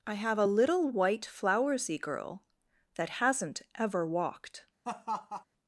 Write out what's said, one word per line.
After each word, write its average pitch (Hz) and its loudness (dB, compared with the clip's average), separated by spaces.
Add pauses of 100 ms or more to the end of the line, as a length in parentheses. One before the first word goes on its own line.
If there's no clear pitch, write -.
I 214 -4
have 214 0
a 208 6
little 269 4
white 208 2
flowersy 226 0
girl - -8 (520)
that 165 -2
hasn't 254 0 (140)
ever 190 0
walked. - -4 (1000)